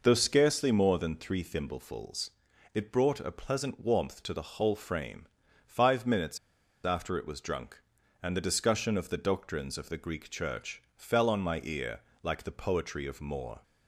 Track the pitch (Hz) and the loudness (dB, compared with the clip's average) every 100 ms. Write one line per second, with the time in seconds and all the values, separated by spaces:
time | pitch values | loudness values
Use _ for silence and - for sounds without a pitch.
0 | - 117 - 143 147 - 139 107 98 87 | 6 6 6 6 6 4 2 6 6 4
1 | 82 80 - 95 85 82 69 65 - 57 | 0 -4 -4 -4 -2 -6 -6 -8 -10 -12
2 | 55 - - _ _ _ - 107 101 123 | -10 -10 -10 _ _ _ -6 -6 -2 2
3 | 139 139 - - - 135 139 - 113 107 | 2 2 -8 -10 -4 -2 -2 -4 2 2
4 | 69 - - 80 78 - 107 101 - 85 | 2 -8 -8 -8 -8 0 0 0 -4 -6
5 | 64 50 - _ _ _ _ - 127 131 | -4 -12 -20 _ _ _ _ 4 4 4
6 | 120 110 78 - _ _ _ _ 90 87 | 2 2 2 -6 _ _ _ _ -2 -2
7 | - 90 - 73 - 69 62 - _ _ | -2 -4 -4 -8 -6 -6 -6 -18 _ _
8 | _ _ 87 90 90 - 113 110 - 101 | _ _ -4 -2 0 2 2 2 0 -2
9 | 85 87 98 92 - 80 69 76 71 80 | -2 -2 0 0 -2 -6 -6 -8 -8 -8
10 | 85 78 - - 80 58 - - _ _ | -6 -8 -8 -6 -4 -6 -10 -14 _ _
11 | - 117 117 104 90 80 - 76 60 57 | 0 4 4 2 0 -2 -4 -4 -4 -8
12 | _ _ 85 80 - - - 90 78 76 | _ _ -4 -4 -6 -6 0 0 0 -6
13 | 69 - 73 71 60 55 _ _ | -8 -8 -6 -6 -8 -14 _ _